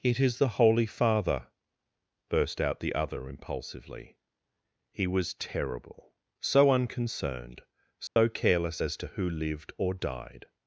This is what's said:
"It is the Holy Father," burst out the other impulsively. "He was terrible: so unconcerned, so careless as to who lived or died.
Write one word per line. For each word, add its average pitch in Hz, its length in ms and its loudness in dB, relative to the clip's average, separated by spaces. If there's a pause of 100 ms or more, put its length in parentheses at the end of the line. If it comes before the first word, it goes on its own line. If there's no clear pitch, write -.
"It 123 160 2
is 131 200 2
the 131 180 2
Holy 113 300 6
Father," 101 600 0 (800)
burst 78 320 0
out 73 200 0
the 82 160 -4
other 69 340 -4
impulsively. 67 880 -10 (760)
"He 95 140 -4
was 90 280 0
terrible: - 800 -6 (260)
so 139 320 4
unconcerned, 78 920 -2 (380)
so 113 300 2
careless 85 520 2
as 80 180 -2
to 78 100 -8
who 92 200 -2
lived 78 480 -4
or 95 180 0
died. 62 540 -8 (180)